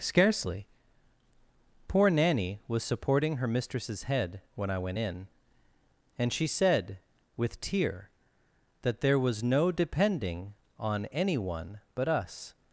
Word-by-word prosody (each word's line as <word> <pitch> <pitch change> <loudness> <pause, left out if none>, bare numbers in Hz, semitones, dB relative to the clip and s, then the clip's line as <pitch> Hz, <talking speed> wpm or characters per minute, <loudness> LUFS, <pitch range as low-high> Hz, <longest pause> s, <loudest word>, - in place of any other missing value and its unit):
"Scarcely. 175 - +3 1.2
Poor 200 +1 +6
Nanny 150 - +2
was 115 -1 -1
supporting 140 +5 +1
her 130 0 -1
mistress's 120 -3 -3
head 110 -8 -2
when 100 -1 -3
I 95 - -1
went 90 +3 -4
in; 95 -4 -4 0.9
and 120 0 0
she 160 - +1
said, 115 - +2 0.4
with 120 0 -3
tear, 100 - -2 0.7
that 120 -2 -1
there 140 0 +5
was 120 -4 0
no 145 +9 +3
depending 145 - 0 0.3
on 105 -1 -2
any 180 +2 0
one 95 0 -6
but 130 +1 -1
us. 155 - -2
120 Hz, 125 wpm, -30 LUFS, 100-155 Hz, 1.2 s, Poor